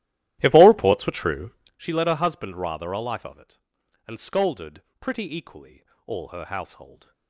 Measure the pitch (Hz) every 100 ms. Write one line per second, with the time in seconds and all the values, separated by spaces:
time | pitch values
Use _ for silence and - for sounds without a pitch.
0 | _ _ _ _ 135 156 196 214 98 -
1 | - - 87 71 101 _ _ _ - 165
2 | 165 156 175 - 98 87 87 78 85 98
3 | 120 110 - 73 - _ _ _ _ _
4 | - 113 - 196 196 120 80 76 _ _
5 | - - 196 160 - - 67 _ _ _
6 | - 101 76 87 82 95 85 - 65 65
7 | _ _